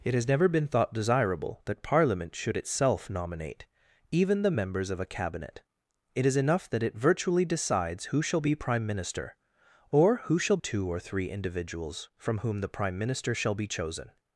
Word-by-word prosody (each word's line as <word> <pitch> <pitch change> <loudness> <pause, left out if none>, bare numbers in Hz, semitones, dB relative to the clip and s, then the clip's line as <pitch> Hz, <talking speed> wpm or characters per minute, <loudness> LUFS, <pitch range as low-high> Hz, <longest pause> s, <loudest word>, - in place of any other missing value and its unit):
It 125 - -1
has 120 -2 +1
never 140 +7 +6
been 160 -4 +1
thought 120 -5 +2
desirable 110 - +1
that 105 0 -6
Parliament 115 - +2
should - - -2
itself - - +1
nominate 85 -3 -7 0.5
even 195 +4 +3
the 205 -1 +4
members 95 - -2
of 95 -1 -4
a 95 - -3
cabinet. - - -7 0.5
It 130 +1 +1
is 135 0 +4
enough 155 +7 +2
that 115 0 0
it 115 0 -2
virtually 180 - +3
decides 95 - -1
who 145 +3 0
shall 170 0 +1
be 150 0 +2
prime 120 -6 -1
minister, 100 -4 -5 0.5
or 180 +12 +7
who 160 +2 +2
shall 205 +1 +3
two 105 - -3
or 85 0 -3
three 95 0 -4
individuals 85 -5 -6
from 115 -2 -3
whom 105 -1 -3
the 95 - -3
prime 95 -3 -3
minister 120 +3 -2
shall 110 -1 0
be 105 +1 -4
chosen. 80 -5 -5
115 Hz, 185 wpm, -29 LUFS, 95-150 Hz, 0.5 s, or